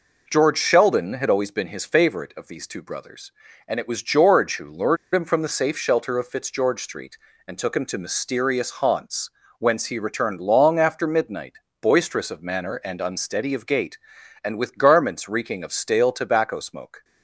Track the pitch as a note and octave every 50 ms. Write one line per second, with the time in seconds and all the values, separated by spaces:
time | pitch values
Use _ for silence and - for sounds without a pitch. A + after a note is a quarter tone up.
0 | _ _ _ _ _ _ - D#3 D#3 D#3 C#3+ - - - - F3 G#3 G3+ C3+ G#2
1 | E2+ F#2 A#2+ B2+ C#3 A#2 G2+ G2+ G2+ G2+ _ G#2+ G2 D#2+ G2+ F#2+ - - - D#3
2 | E3+ D#3+ G#2+ E2+ D2 - - E2+ E2 _ E2+ D#2+ - _ - E2+ D#2 - E2 C#2
3 | - - - - - - _ _ _ - - _ _ - A2+ A#2+ A2+ A#2 A#2+ G#2+
4 | - - - D3 E3 G3 G3 D3 G2 D#2 - - D#2+ D2 D2+ E2 G2 B2+ D#3+ -
5 | _ _ - F#3 E3 - F3 D#3+ D#3+ D3 - - - C#3 D3+ - - - B2+ A#2
6 | - - B2 B2 A#2+ - - C3 - - - - B2+ B2+ A#2+ G#2 - - - D2
7 | C2 - - _ _ _ _ _ _ - F2+ - - A#2 - D3 C3 - - G#2
8 | F2 E2 - - - - C3 B2 B2+ C3+ B2+ B2 B2 - - - C#3 B2+ G#2 D2+
9 | - _ - - - - _ _ _ _ _ _ A2+ A#2 A#2 A2 - - B2 A2+
10 | G2+ A2 - - B2 A2 G2 E2 F2+ G2 A2 B2+ C#3+ D#3+ E3 E3 D#3+ D#3 - -
11 | F3 D#3 D#3 E3 D3+ - G2+ E2+ C#2 C2 _ - _ _ _ _ - G#2+ C3+ F3
12 | E3 - - A#2 F#2 - F#2 D#2 E2 F2 F#2 F#2 F2+ F#2 - - - G2 F2+ F2
13 | F#2 F2+ F#2 F2 - - G2+ G#2 A#2 C#3 C#3 A#2+ - - C#3+ B2+ F#2+ - - -
14 | _ _ - - - - - _ - G#2 A2 G2+ B2 - _ - C3+ C#3 D#3 E3+
15 | D3 G#2+ E2 - - - G#2 A#2 A2+ - A2 F#2 E2 D2+ - - - - A2+ A2
16 | A#2+ B2+ B2 - B2+ F#2+ A#2 A2 A2 - G2+ D2+ - - - D2 B1 _ - -
17 | _ _ _ _